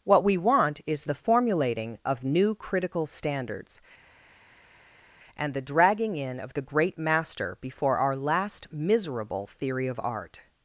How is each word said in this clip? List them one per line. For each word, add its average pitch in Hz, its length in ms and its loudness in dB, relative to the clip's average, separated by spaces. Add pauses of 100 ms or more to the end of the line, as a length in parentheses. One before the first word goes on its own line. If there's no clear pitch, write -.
What 196 200 6
we 196 120 4
want 180 520 2
is 156 160 -2
the 147 100 -2
formulating 139 880 0
of 127 200 -2
new 180 320 2
Critical 180 500 -2
Standards, 131 760 -6 (1500)
and 147 180 -4
the 135 80 -2
dragging 185 540 2
in 131 220 -4
of 113 160 -10
the 143 80 -4
great 156 380 0
master 156 600 0
before 131 380 0
our 135 180 2
last 165 560 -2
miserable 147 760 -2
Theory 131 400 -4
of 127 160 -4
Art. 104 440 -8 (160)